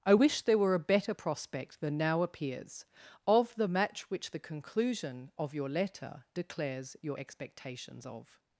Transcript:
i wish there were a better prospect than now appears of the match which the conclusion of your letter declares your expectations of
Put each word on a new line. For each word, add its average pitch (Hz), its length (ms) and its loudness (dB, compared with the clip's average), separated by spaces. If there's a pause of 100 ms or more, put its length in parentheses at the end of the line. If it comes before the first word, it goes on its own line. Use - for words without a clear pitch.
i 202 120 8
wish 262 260 6
there 220 180 4
were 196 160 4
a 180 60 2
better 196 340 2
prospect - 680 -6
than 147 180 -2
now 160 240 2
appears - 640 -6 (400)
of 233 300 6
the 214 120 2
match 185 440 0
which - 180 -6
the 160 80 -8
conclusion 151 1000 -4
of 147 180 -4
your 139 120 -2
letter 147 560 -4 (120)
declares 135 640 -6
your 143 160 -6
expectations 123 880 -14
of 113 320 -14 (220)